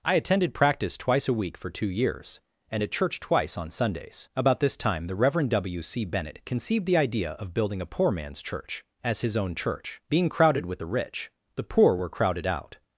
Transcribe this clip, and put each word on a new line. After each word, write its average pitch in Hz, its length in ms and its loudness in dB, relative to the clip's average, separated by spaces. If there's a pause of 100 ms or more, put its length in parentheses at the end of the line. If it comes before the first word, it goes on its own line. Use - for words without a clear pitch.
I 175 120 2
attended 180 400 0
practice 143 420 2
twice 131 300 2
a 131 60 2
week 104 220 -2
for - 140 -10
two 104 200 -2
years, 95 500 -2 (320)
and 110 100 -2
at 104 100 -2
church - 280 0
twice 104 360 2
on 80 140 -6
Sundays. - 640 -2
About 127 240 2
this 139 160 2
time 87 300 -2
the 92 100 -4
Reverend 131 360 2
W 90 320 0
C 117 220 0
Bennett 82 380 -6
conceived 175 440 0
the 180 100 4
idea 110 360 0
of 87 200 -8
building 101 280 0
a 87 100 -8
poor 180 200 2
man's 73 300 -6
church, - 420 -8 (200)
as 117 180 0
his 113 160 0
own 95 160 0
church - 560 -6
being 170 180 2
crowded 147 380 4
with 87 160 -6
the 82 80 -6
rich, - 440 -4 (260)
the - 80 -6
poor 151 320 6
were 90 120 -4
crowded 90 380 0
out. - 320 -4 (180)